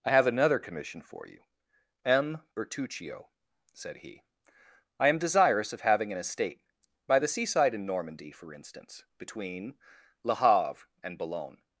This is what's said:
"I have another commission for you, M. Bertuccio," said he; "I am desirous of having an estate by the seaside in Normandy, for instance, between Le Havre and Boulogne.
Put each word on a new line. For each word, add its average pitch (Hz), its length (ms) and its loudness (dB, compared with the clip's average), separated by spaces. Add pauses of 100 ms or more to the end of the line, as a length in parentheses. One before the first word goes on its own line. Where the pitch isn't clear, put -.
"I - 60 -2
have 131 160 6
another 131 340 2
commission 80 440 -10
for 50 240 -16
you, 50 160 -20 (600)
M. 147 400 2 (120)
Bertuccio," - 760 -8 (420)
said - 260 -12
he; - 260 -18 (760)
"I 139 100 6
am 156 100 2
desirous 156 540 2
of 117 80 -12
having 107 300 4
an 95 60 -6
estate 98 460 -6 (420)
by 135 140 4
the 147 80 0
seaside 147 480 0
in 101 100 -8
Normandy, 80 460 -6
for 80 220 -16
instance, - 520 -20 (140)
between 95 580 -10 (460)
Le 117 120 2
Havre 101 520 4 (160)
and 90 160 -10
Boulogne. 82 420 -8 (200)